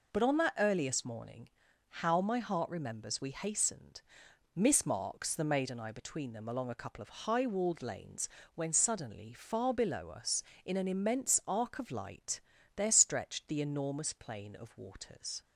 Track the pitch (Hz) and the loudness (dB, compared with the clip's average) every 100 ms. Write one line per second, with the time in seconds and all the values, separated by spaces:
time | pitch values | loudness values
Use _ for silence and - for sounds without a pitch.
0 | _ 208 240 285 220 - 208 190 135 - | _ 4 6 6 4 4 4 4 2 -2
1 | 127 117 107 - 120 _ _ _ _ - | -4 -8 -10 -16 -18 _ _ _ _ -2
2 | 170 175 196 240 214 180 - 175 131 110 | 4 4 4 0 0 -2 0 -2 -4 -6
3 | 107 - 135 - 208 214 - - 71 - | -6 -6 -6 -4 -4 0 0 -2 -18 -20
4 | _ - - _ _ - 233 285 156 104 | _ -20 -20 _ _ 4 6 6 4 0
5 | 95 - - - 151 143 131 120 110 107 | 0 -4 -6 0 2 2 2 -4 -8 -8
6 | - 170 135 110 110 123 127 117 - - | -8 -6 -6 -6 -4 -2 -2 -6 -8 -10
7 | 110 - - 233 262 190 180 160 120 95 | -14 -8 0 2 2 2 0 0 -6 -8
8 | 95 98 - - - - 165 160 - 214 | -12 -8 -8 -8 -16 -6 0 2 2 0
9 | 123 95 107 123 - 226 254 247 220 110 | -6 -10 -14 -16 -4 0 2 2 2 0
10 | 82 82 - - - - - 190 190 190 | -6 -8 -4 -4 -4 -14 -4 -2 0 0
11 | 202 262 - - - 196 240 - 247 117 | 0 0 2 0 2 -2 -2 -6 -6 -8
12 | 95 - - - _ _ _ - 214 - | -8 -12 -8 -8 _ _ _ -2 4 6
13 | - 135 - - - 147 147 143 139 143 | 6 2 -4 -10 -2 -2 0 0 -2 -2
14 | 151 - - 107 101 101 113 - 101 - | -6 -8 -10 -10 -10 -12 -16 -12 -14 -14
15 | - - - - _ | -16 -12 -10 -10 _